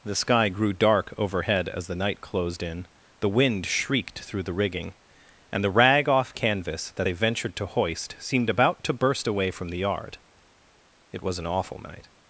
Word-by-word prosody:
The 100 -1 -6
sky 115 +2 +4
grew 100 +2 -1
dark 105 0 +3
overhead 95 -2 0
as 90 -1 -7
the 90 - -6
night 100 +2 -2
closed 85 -1 -4
in, 85 +1 -8 0.3
the 105 - +1
wind 115 -4 +3
shrieked - - 0
through 95 - -6
the 95 - -6
rigging, 90 -2 -3 0.6
and 100 - -2
the 100 - +3
rag 130 +7 +7
off 130 -1 +3
canvas 105 -7 -2
that - - -1
they 95 - 0
ventured 110 +5 -1
to - - -4
hoist - - -3
seemed 120 -3 0
about 125 +3 +3
to - - 0
burst 130 +1 +1
away 100 -4 0
from 90 -1 -9
the 90 - -7
yard. 100 +1 -4 0.9
It - - -10
was 90 -1 -3
an 85 - -8
awful 95 +2 -3
night. - - -16
100 Hz, 190 wpm, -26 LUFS, 90-115 Hz, 0.9 s, rag